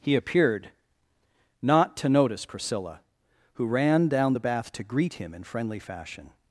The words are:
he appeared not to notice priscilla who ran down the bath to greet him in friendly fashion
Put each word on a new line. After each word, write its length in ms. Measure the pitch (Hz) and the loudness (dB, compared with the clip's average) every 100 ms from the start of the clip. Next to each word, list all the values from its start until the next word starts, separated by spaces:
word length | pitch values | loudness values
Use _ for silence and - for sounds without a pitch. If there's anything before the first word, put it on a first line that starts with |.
he 140 | - | 0
appeared 560 | 135 - 175 147 104 - _ _ _ _ _ _ _ _ _ | 0 2 2 2 0 -10 _ _ _ _ _ _ _ _ _
not 340 | 123 156 175 - | 4 4 4 0
to 120 | 143 | 2
notice 360 | 143 131 101 | 4 2 -2
priscilla 580 | - 101 - 110 90 85 _ _ _ _ _ | -12 -10 -6 -6 -6 -14 _ _ _ _ _
who 120 | - 117 | -6 0
ran 400 | 123 147 156 165 | 2 4 4 4
down 280 | 135 135 | 2 2
the 60 | 123 | 2
bath 320 | 123 120 - | 0 -4 -6
to 100 | - | -12
greet 320 | 104 123 147 | -4 -2 -2
him 180 | - 87 | -4 -12
in 100 | 85 | -12
friendly 360 | 95 117 113 107 | -8 -6 -4 -6
fashion 500 | - 87 78 - 69 _ _ | -10 -12 -12 -16 -20 _ _